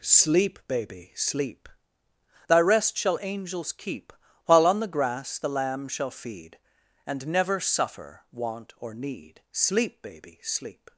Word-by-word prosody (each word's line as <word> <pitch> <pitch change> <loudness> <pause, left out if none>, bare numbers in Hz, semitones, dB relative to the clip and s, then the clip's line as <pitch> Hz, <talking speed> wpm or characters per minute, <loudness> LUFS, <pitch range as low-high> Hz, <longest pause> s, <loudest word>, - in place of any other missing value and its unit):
'Sleep, 180 +5 +7
baby, 100 -8 -6
sleep! 140 -5 -3 0.8
Thy 165 0 +7
rest 215 +4 +4
shall 190 -4 +1
angels 190 -4 -6
keep; - - -10 0.3
While 165 -1 +8
on 185 +4 +4
the 225 - -3
grass 135 -6 -3
the 150 - -4
lamb 135 0 -4
shall 135 -1 -4
feed, 90 -12 -13 0.5
And 140 0 -7
never 185 +3 +1
suffer - - -2
want 115 -1 -8
or 115 -2 -11
need. 115 - -11
Sleep, 225 +5 +1
baby, - - -17
sleep. 450 +1 -5
145 Hz, 135 wpm, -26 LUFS, 125-185 Hz, 0.8 s, While